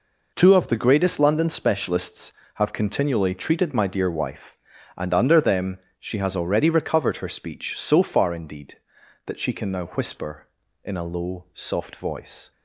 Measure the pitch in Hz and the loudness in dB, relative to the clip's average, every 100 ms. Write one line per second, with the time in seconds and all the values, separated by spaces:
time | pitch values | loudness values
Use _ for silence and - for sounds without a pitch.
0 | _ _ _ - 185 190 - 113 120 147 | _ _ _ 4 8 8 4 0 4 4
1 | 175 - 147 151 165 - 117 98 - 90 | 4 4 2 2 0 0 0 0 -2 0
2 | - - - _ _ - 104 - 104 - | 0 -2 -6 _ _ -4 -4 0 -2 0
3 | 147 120 95 92 - 165 165 123 98 90 | 0 0 0 -2 -2 0 0 0 0 0
4 | 92 80 69 73 - _ _ - - - | -2 0 -6 -6 -20 _ _ -20 -20 -8
5 | 90 87 127 165 117 95 92 92 _ _ | 0 2 4 4 4 0 -2 -8 _ _
6 | - 104 98 92 85 104 156 160 151 160 | -6 -2 -2 -2 0 2 2 0 0 0
7 | 131 - 90 - 85 73 - - - 151 | 0 -4 -4 -4 -4 -8 -8 -2 2 4
8 | - 123 92 85 78 76 71 - _ _ | 4 0 0 -2 -8 -12 -14 -20 _ _
9 | _ _ - - - - 104 95 87 - | _ _ -12 -6 -4 -4 -4 -4 -4 -2
10 | 127 - 76 76 _ _ _ _ - 95 | -2 -4 -10 -10 _ _ _ _ -8 -6
11 | 85 87 87 92 - - - 90 - - | -4 -4 -6 -8 -12 -8 -4 -4 -6 -8
12 | 87 73 - - - _ | -6 -6 -8 -10 -10 _